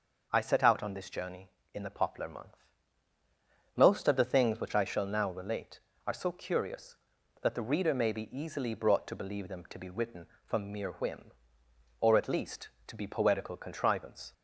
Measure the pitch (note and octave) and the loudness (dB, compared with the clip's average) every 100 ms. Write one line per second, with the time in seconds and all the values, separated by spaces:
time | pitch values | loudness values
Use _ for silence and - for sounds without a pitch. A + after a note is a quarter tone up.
0 | _ _ _ A2+ - C3+ B2+ A2 G#2 G2 | _ _ _ -2 2 4 6 4 -2 -6
1 | - - F2+ F#2 F#2+ _ _ G#2 G2+ - | -8 -8 -8 -10 -16 _ _ -10 -10 -2
2 | F#2+ - E2 C#2 G2 _ _ _ _ _ | -2 -2 -8 -8 -16 _ _ _ _ _
3 | _ _ _ _ _ _ _ - D3+ G3+ | _ _ _ _ _ _ _ 6 6 6
4 | - C3 B2 C3+ A#2+ A2 G#2+ G#2 G2 A2 | 0 2 2 4 2 0 0 0 0 -2
5 | G2 G#2+ G2+ F2+ F#2+ G#2+ - - _ _ | -2 -2 -2 -4 -6 -6 -8 -20 _ _
6 | - - F3+ F3 - E3 F#2+ - - - | -8 -4 -6 -6 -4 -2 -2 -8 -14 -20
7 | _ _ _ _ A#2 B2 A2+ D#3 E3+ C3+ | _ _ _ _ -2 -2 -2 0 2 2
8 | A2+ G#2+ A2 C3 D#3 D3 A#2+ A2 A2 G2+ | 0 -2 -6 -8 -6 -4 -4 0 4 2
9 | - G2+ G2 G#2 F#2 F2+ F2 - F#2 F#2 | 2 -8 -6 -6 -6 -10 -10 -12 -8 -4
10 | A2+ F2+ E2 _ _ A2 G2+ G#2 G2 - | -6 -6 -16 _ _ -4 -2 -6 -6 -4
11 | A#2+ D#2 G#2 _ _ _ _ _ _ _ | -4 -4 -16 _ _ _ _ _ _ _
12 | A2+ A2 - D3+ G2 - - _ - G#2+ | 6 6 4 -2 -2 -10 -16 _ -16 -8
13 | G2+ - G#2 F#2+ - F2+ F#2 - A2+ G2 | -6 2 4 4 -2 -10 -10 0 2 0
14 | B1+ - - _ | -4 -16 -18 _